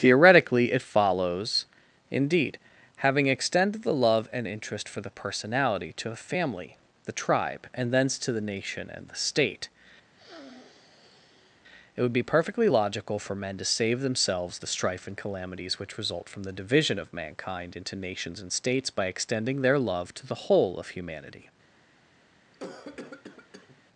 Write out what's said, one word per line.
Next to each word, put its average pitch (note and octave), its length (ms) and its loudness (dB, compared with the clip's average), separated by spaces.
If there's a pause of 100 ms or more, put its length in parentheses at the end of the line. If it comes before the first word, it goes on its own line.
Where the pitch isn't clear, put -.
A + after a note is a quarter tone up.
Theoretically C3 680 8
it B2+ 100 2
follows, F#2 840 2 (420)
indeed, C#3+ 480 2 (380)
having C#3 320 2
extended F#3+ 560 0
the A3+ 100 0
love A2+ 400 4
and A#2+ 140 -4
interest G#2+ 420 -8
for - 100 -8
the G2+ 120 -10
personality G#2 840 -2
to - 120 -8
a A2+ 60 -8
family, C3+ 580 -4 (320)
the - 60 -6
tribe, F#2 640 -2
and A#2+ 180 0
thence C3 240 2
to - 140 -4
the A2+ 100 -2
nation F#2+ 500 -8
and F2+ 160 -14
the - 80 -18
state, - 540 -2 (2250)
it B2 60 0
would A#2+ 100 2
be A#2+ 100 0
perfectly G3+ 460 2
logical G#2+ 520 2
for - 160 -6
men G2 220 -6
to G2 80 -8
save A#2 360 0
themselves G2 580 -2
the - 100 -12
strife F#2 400 -4
and G2 100 -10
calamities F#2 640 -8
which - 200 -10
result G2+ 300 -6
from G2+ 180 -12
the F#2+ 60 -8
division G#2 460 2
of E2 160 -10
mankind F2 600 -10
into - 180 -10
nations F#2 460 -8
and F2+ 120 -10
states B2+ 380 -2
by G2 160 -2
extending A#2 560 -4
their C3 160 4
love F2+ 360 -2
to - 120 -16
the B2 80 -6
whole A#2+ 460 4
of - 80 -12
humanity. D#2+ 640 -12 (2500)